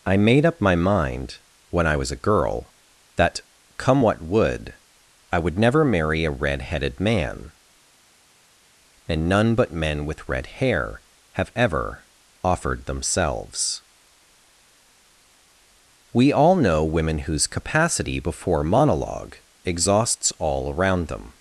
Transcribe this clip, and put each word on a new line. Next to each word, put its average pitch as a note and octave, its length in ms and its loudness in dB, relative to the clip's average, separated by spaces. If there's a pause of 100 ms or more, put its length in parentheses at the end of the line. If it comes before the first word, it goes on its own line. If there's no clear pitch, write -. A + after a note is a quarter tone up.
I F#2+ 140 2
made B2 300 6
up E3 120 0
my F#2+ 160 4
mind, D#2+ 640 -2 (280)
when E2+ 160 0
I D#2 100 2
was C#2 160 -4
a - 120 -10
girl, C2 500 0 (440)
that, - 240 2 (360)
come C3+ 260 2
what G2+ 200 2
would, D2 540 -2 (540)
I F2+ 100 0
would E2+ 200 -2
never B2 240 4
marry D#2+ 400 0
a C#2+ 160 -2
red C#2+ 220 -2
headed C#2 400 -4
man, E2+ 500 -2 (1600)
and D#2+ 200 -2
none G#2+ 280 2
but A#2 160 0
men D2+ 340 -4
with - 220 -8
red C2 180 -4
hair D2 560 -4 (300)
have - 240 -4
ever D2 500 -2 (380)
offered C#2 420 -2
themselves." C2+ 960 -4 (2250)
We B2+ 180 4
all D#3+ 240 6
know E2+ 280 4
women D#2+ 360 0
whose D2 280 -2
capacity F2 720 -2
before D2+ 440 -2
monologue E2+ 720 0 (280)
exhausts G2 720 0
all C#2 360 -2
around F2+ 340 0
them. A1+ 220 -10 (100)